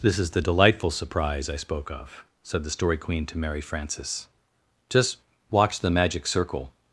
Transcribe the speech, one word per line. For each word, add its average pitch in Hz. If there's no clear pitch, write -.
"This 95
is 87
the 90
delightful 90
surprise 73
I 73
spoke 73
of," -
said 82
the 76
Story 85
Queen 80
to -
Mary 78
Frances. -
"Just -
watch 104
the 92
magic 87
circle." 76